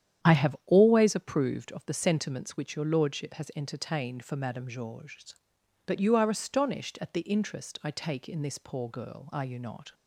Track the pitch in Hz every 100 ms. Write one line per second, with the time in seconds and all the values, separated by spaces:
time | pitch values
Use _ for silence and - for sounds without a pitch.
0 | _ _ 170 156 139 135 - 180 220 226
1 | 220 185 - 156 127 120 - 147 - 151
2 | 185 156 - 127 - - 143 - 151 160
3 | 147 - - - 151 - 139 143 - 156
4 | 123 127 - 143 131 123 127 120 113 120
5 | 151 - - - _ _ _ _ - 180
6 | 202 226 220 214 - 269 277 - - -
7 | 190 175 180 208 202 143 - - 151 -
8 | 165 131 - 160 143 - - 135 120 123
9 | 117 113 135 147 131 123 120 - - _